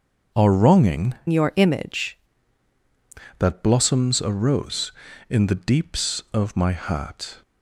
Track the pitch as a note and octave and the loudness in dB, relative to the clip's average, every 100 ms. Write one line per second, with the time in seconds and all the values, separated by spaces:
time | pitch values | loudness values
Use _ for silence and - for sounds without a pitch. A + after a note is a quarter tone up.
0 | _ _ _ G#2+ G#2 F#2+ A#2 F#3+ A2 C#2+ | _ _ _ 2 4 6 6 6 4 0
1 | A2+ - - E3 D3+ - F#3+ C#3+ - - | -4 -6 -4 -2 0 2 0 0 -6 -10
2 | - - _ _ _ _ _ _ _ _ | -10 -12 _ _ _ _ _ _ _ _
3 | _ - - _ F2+ - A2 B2 - C3 | _ -20 -20 _ -2 0 0 2 2 0
4 | B2+ B2+ - G2+ A#2+ C3 - - - - | -2 -2 -4 -2 -2 -2 -4 -10 -10 -12
5 | - - - A2+ G2 F#2 - C3+ - - | -20 -20 -4 0 0 0 0 -2 -2 -8
6 | - - _ A2+ G#2 - F2+ E2+ - D#2 | -8 -8 _ -4 -4 -2 -2 -4 -6 -8
7 | - - - - _ _ | -8 -16 -20 -20 _ _